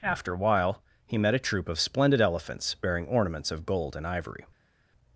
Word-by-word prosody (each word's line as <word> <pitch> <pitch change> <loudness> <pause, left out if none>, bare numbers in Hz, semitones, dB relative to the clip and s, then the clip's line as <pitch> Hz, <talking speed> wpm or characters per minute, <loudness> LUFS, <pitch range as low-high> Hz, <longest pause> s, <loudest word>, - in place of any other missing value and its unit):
After 90 - -2
a - - -6
while 100 0 +2 0.2
he 115 - -2
met 105 +4 +4
a - - +2
troop 100 -9 -2
of 80 -2 -4
splendid 140 - +4
elephants 85 -6 0
bearing 85 -1 -2
ornaments 90 - 0
of 80 0 -8
gold 85 -8 -2
and 75 +4 -7
ivory. 90 -1 -6
90 Hz, 185 wpm, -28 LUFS, 85-110 Hz, 0.2 s, met